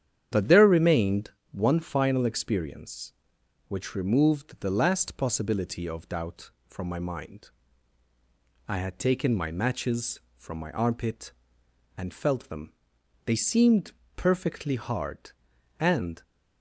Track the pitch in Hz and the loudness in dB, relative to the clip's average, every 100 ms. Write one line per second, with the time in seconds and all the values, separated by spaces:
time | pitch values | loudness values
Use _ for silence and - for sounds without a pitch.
0 | _ _ _ 110 104 185 214 170 170 147 | _ _ _ -2 6 8 8 6 6 4
1 | 98 101 104 _ _ 101 110 160 - 135 | 4 0 -4 _ _ 0 2 2 0 0
2 | 135 131 120 - - 101 76 71 73 - | 2 2 0 -4 -2 -2 -2 -10 -16 -16
3 | - _ _ _ _ _ _ 98 - 101 | -18 _ _ _ _ _ _ -8 -6 -4
4 | 92 123 151 147 - - 98 98 156 190 | 0 4 4 2 -6 -8 -2 2 2 0
5 | - - 127 - 107 104 90 - 85 82 | -4 -4 -4 -2 -2 -2 -2 -6 -6 -8
6 | - 85 85 - - _ _ - 90 87 | -6 -6 -6 -10 -20 _ _ -8 -6 -4
7 | 87 85 - 101 - _ _ _ _ _ | -6 -6 -10 -18 -20 _ _ _ _ _
8 | _ _ _ _ _ _ - 98 95 - | _ _ _ _ _ _ -8 -6 -6 -2
9 | 139 131 127 107 82 85 120 120 127 120 | -2 0 0 0 -2 -2 -2 -2 -4 -4
10 | 120 - _ _ - 82 78 73 120 117 | -6 -12 _ _ -12 -10 -8 -2 -2 0
11 | 113 - - _ _ _ _ _ _ - | -6 -6 -16 _ _ _ _ _ _ -8
12 | 92 - 151 131 - 78 76 _ _ _ | -8 -4 -2 -2 -6 -12 -12 _ _ _
13 | _ _ - 117 - 226 240 214 - _ | _ _ -2 -2 0 4 6 4 0 _
14 | _ - 180 180 165 - 143 127 - 107 | _ -2 0 2 -2 -6 -4 -4 -2 -4
15 | 73 71 - _ _ _ _ _ 165 156 | -4 -8 -18 _ _ _ _ _ 0 0
16 | 87 82 _ _ _ _ | -2 -8 _ _ _ _